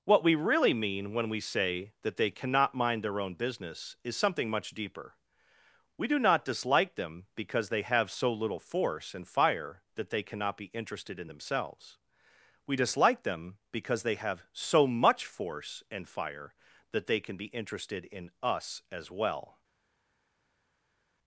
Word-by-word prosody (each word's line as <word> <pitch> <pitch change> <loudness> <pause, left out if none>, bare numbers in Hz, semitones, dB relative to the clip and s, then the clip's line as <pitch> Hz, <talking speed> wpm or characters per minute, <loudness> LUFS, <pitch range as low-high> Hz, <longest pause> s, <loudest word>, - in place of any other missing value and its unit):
What 205 +1 +7
we 165 -1 +8
really 155 -1 +5
mean 100 -2 -2
when 115 -1 0
we 110 0 -1
say 95 0 -1
that 110 - -2
they 105 - +2
cannot 135 +4 +3
mind 120 -3 +1
their 105 -1 -2
own 95 -3 -3
business 115 -9 -6
is 120 -1 -4
something 185 - +2
much 105 -5 -2
deeper. 105 -3 -9 0.8
We - - -1
do 295 0 +3
not 190 - +6
dislike 130 - +3
them 85 +3 -7
because 110 -1 -2
they 105 +1 0
have 115 -2 +3
so 125 +5 +1
little 110 -1 -3
force - - -2
and - - -10
fire - - +2
that - - -5
they 105 - -1
cannot 105 -2 -4
be 100 - -10
interested 110 0 -8
in 90 - -8
themselves. 80 -2 -5 0.7
We 140 -1 0
dislike 135 - +5
them 90 +3 -5
because - - -2
they - - +1
have - - -4
so 150 -4 +5
much 120 -1 +5
force - - -8
and - - -7
fire 75 -1 -7 0.3
that - - -2
they 110 - +3
can 95 - -9
be 100 +2 -7
interested 110 -1 -7
in 90 -3 -13
us - - -2
as - - -10
well. - - -3
110 Hz, 165 wpm, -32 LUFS, 100-125 Hz, 0.8 s, we